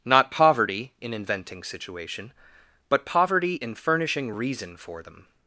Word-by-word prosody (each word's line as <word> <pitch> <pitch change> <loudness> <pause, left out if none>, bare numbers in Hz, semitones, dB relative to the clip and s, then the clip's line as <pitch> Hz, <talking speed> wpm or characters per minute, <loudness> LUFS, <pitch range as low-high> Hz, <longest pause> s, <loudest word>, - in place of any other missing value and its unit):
Not 130 +1 +6
poverty 130 -7 +4
in 120 -1 -7
inventing 100 -4 -6
situation, - - -10 0.6
but - - +2
poverty 180 0 +2
in 120 -9 -7
furnishing 160 -5 0
reason 110 -6 -6
for 85 -1 -13
them. - - -22
125 Hz, 130 wpm, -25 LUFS, 105-160 Hz, 0.6 s, Not